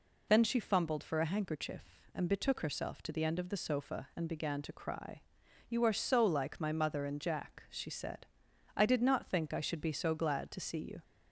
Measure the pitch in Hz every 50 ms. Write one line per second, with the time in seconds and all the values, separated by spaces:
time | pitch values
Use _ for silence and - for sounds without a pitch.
0 | _ _ _ _ _ - 214 226 226 - - 247 - - 202 180 170 147 156 151
1 | - - 165 156 160 151 185 214 196 - - - - - - - - - - -
2 | - - - - 180 165 196 - - 269 262 - - 147 - - - - - -
3 | - - - 160 156 156 165 175 180 180 202 190 - - 151 143 - - - -
4 | 139 - - - 170 156 160 151 - 147 143 143 143 - - - - - - -
5 | - - - - - _ _ _ _ - - - - - 233 233 233 226 208 -
6 | - - 269 240 233 196 160 143 135 147 - - 165 151 156 160 156 156 151 147
7 | 143 143 143 147 - 180 156 147 - - _ - - - - - - 160 - -
8 | - - - - - _ _ _ _ _ _ _ _ - - - 214 208 254 226
9 | 240 262 269 - 185 - - 170 160 - - 151 151 - - 151 151 160 151 -
10 | - 160 160 160 165 156 143 143 139 - - - - - - 156 - - - 165
11 | - _ _ _ _ _